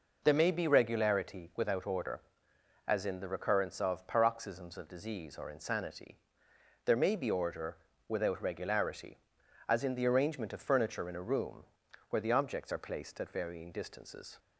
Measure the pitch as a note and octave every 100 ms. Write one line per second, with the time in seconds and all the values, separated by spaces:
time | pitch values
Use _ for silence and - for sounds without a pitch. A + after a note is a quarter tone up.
0 | _ _ D3 C#3+ E3+ E3 E3 C#3 A#2 A2+
1 | G#2+ G2+ F2+ F#2+ E2+ - G#2 F#2+ G2+ F#2
2 | C#2+ B1 _ _ _ _ _ _ - G2+
3 | G2 F#2 F#2 F#2 - G2+ F#2+ - G2 F2+
4 | - A#2+ A2+ A#2 G#2+ F2+ F2 F#2 D#2 F2
5 | G#2 G#2 D#2 C#2 D2 D2+ - A2 F2 -
6 | - - _ _ _ _ _ _ - A#2
7 | E3 G#3 B2 F#2 F2 E2 D#2+ - _ _
8 | _ G#2+ G#2 F#2 G2+ E2+ F2+ G#2+ F2 -
9 | - - _ _ _ - - A#2 C3+ B2+
10 | B2 B2+ D3 D3 G#2+ F#2+ - C3+ A2 -
11 | F2+ F2 F#2 C3 E2 A1 - _ _ -
12 | _ A2+ G#2+ B2 C#3+ E2+ - E2 - E2
13 | D2 - F#2 F#2 E2+ E2+ E2+ F#2+ F#2+ -
14 | G#1 G1+ - - _